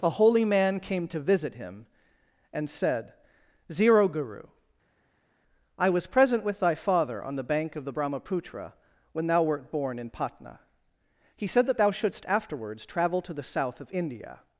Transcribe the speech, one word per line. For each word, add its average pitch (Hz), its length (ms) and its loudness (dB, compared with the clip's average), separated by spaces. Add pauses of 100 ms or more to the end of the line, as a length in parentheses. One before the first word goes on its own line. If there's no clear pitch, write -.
A 170 80 2
holy 226 340 6
man 196 340 2
came 185 300 -4
to 160 100 -4
visit 151 360 0
him 104 300 -12 (640)
and 151 180 -4
said,' 127 440 -2 (580)
zero 208 360 6
Guru, 143 400 -6 (1300)
I 190 120 2
was 175 180 0
present 247 360 4
with 208 160 -4
thy 175 140 2
father 147 480 0
on 139 140 -6
the 131 80 -4
bank 151 320 -2
of 143 80 -8
the 131 80 -8
Brahmaputra 143 840 -6 (380)
when 165 160 -4
thou 165 140 4
wert 143 300 -2
born 131 280 -4
in 117 100 -8
Patna. 120 500 -8 (760)
He 202 120 -6
said 247 180 4
that 254 120 0
thou 208 140 4
shouldst - 340 -2
afterwards 117 600 -4
travel 175 360 0
to 175 120 -12
the 139 100 -8
south 135 360 -4
of 135 120 -14
India. 127 500 -6 (180)